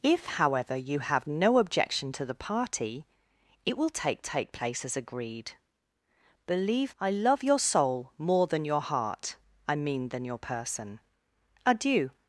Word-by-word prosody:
If, 335 +5 +4
however, 135 -5 +1
you 135 +3 -3
have 130 +1 0
no 195 +12 +5
objection 165 - +1
to 140 - -5
the 130 -1 -6
party, 150 - -3 0.6
it - - 0
will 320 +2 +1
take - - -2
take - - -4
place 120 +1 -4
as 130 - -2
agreed. 115 -3 -7 0.9
Believe 215 +9 0
I 195 - +1
love 245 +8 +3
your 280 +1 +5
soul 135 - +3
more 180 +3 +4
than 160 -3 -1
your 150 0 +1
heart - - -3 0.3
I 145 - +2
mean 140 -4 -2
than 125 0 -6
your 120 -1 -6
person. 115 -3 -6 0.7
Adieu." 250 - +3
145 Hz, 150 wpm, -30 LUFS, 125-210 Hz, 0.9 s, no